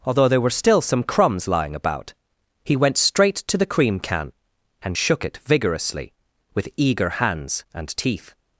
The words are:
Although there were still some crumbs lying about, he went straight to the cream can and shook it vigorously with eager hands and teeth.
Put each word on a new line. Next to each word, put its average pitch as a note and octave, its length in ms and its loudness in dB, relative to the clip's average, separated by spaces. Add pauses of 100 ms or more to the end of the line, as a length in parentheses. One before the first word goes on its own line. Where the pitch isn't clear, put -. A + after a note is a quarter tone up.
Although C3 240 4
there B2+ 140 4
were B2 80 0
still G#3 320 4
some B2 220 -2
crumbs B2 440 0
lying D#2 280 -2
about, D2+ 380 -6 (500)
he D3 120 0
went C#3 220 2
straight - 380 4 (120)
to - 100 -2
the F#3+ 80 2
cream A2 340 0
can D#2 320 -4 (500)
and F#2 160 -4
shook - 320 -2
it - 200 -8
vigorously E2+ 680 -2 (420)
with - 220 -2
eager B2 320 0
hands E2 640 -4
and E2 220 -10
teeth. - 380 -6 (260)